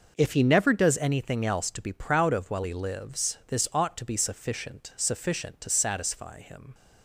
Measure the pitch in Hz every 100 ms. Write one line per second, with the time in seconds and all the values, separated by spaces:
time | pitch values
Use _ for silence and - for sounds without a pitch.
0 | _ - 147 147 127 170 233 214 180 127
1 | 143 139 - 120 110 95 - - 104 95
2 | - 151 165 110 92 98 92 87 95 95
3 | 110 139 - - - 127 - 151 170 -
4 | 120 107 - - - - - 135 - -
5 | - 123 - 170 87 - - - 110 95
6 | 85 - 85 - - 95 - 127 _ _